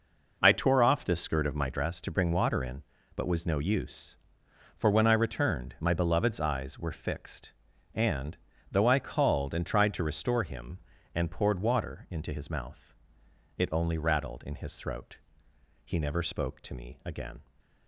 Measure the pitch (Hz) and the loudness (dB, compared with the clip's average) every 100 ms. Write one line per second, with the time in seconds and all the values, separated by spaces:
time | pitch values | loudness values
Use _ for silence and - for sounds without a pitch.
0 | _ _ _ _ 98 101 135 131 120 143 | _ _ _ _ 4 4 2 6 4 4
1 | - 85 - 80 73 71 67 71 78 - | 0 -2 0 0 0 0 -2 0 -2 -2
2 | - 82 87 87 120 104 64 67 - _ | -2 0 2 2 0 0 -4 -8 -14 _
3 | _ - 65 85 87 76 78 104 64 - | _ -6 0 0 0 0 0 -2 -2 -10
4 | - - _ _ _ _ - _ 110 104 | -12 -16 _ _ _ _ -20 _ 4 6
5 | 113 110 113 - 143 73 64 - 82 85 | 6 6 2 0 0 0 -4 -2 2 4
6 | 87 85 117 104 78 69 67 - 82 - | 4 4 2 0 -2 -2 -6 -6 -6 -4
7 | - - - - - _ _ _ _ - | -6 -6 -8 -12 -14 _ _ _ _ -2
8 | 113 69 71 - _ _ - 98 113 135 | 0 0 -4 -10 _ _ -2 2 4 2
9 | - - 135 76 69 85 85 107 104 101 | 0 0 2 2 0 -2 0 2 2 2
10 | 80 - - 120 85 62 58 87 - - | -2 -2 -2 -2 -2 -8 -10 -12 -16 -20
11 | _ 85 87 - 104 95 107 123 67 67 | _ -2 -2 2 2 2 0 0 -2 -10
12 | - 82 76 73 - 76 62 - - _ | -8 -6 -4 -6 -4 -6 -6 -14 -20 _
13 | _ _ _ _ _ - 90 82 82 82 | _ _ _ _ _ -4 0 2 2 2
14 | 80 76 64 58 - 73 76 - - 60 | 2 2 0 -8 -8 -8 -8 -6 -6 -6
15 | - - _ _ _ _ _ _ - 85 | -10 -20 _ _ _ _ _ _ -4 -2
16 | 73 82 85 - 67 - - 64 60 64 | 0 -2 -2 -2 -4 -6 -12 -10 -10 -10
17 | - - 58 57 - _ _ _ | -10 -8 -10 -12 -20 _ _ _